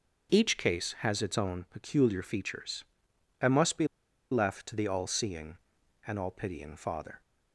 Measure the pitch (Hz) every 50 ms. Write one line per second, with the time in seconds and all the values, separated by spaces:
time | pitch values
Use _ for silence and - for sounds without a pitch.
0 | _ _ _ _ _ _ - 208 220 - - - - 107 87 87 - - - -
1 | - 113 104 101 110 95 - 117 104 92 90 90 90 _ - - - - - 151
2 | 131 117 98 90 - - - 101 - - - - - - - - - _ _ _
3 | _ _ _ _ _ _ _ _ - 131 131 139 170 - - - 160 143 _ _
4 | _ _ _ _ _ _ 131 120 104 98 - - - - - 107 107 101 95 92
5 | 92 - - - - 104 87 80 78 78 85 - _ _ _ _ _ _ _ _
6 | _ - 107 101 92 92 - - - 98 87 73 73 76 73 - - - 85 78
7 | 76 - - - _ _ _ _ _ _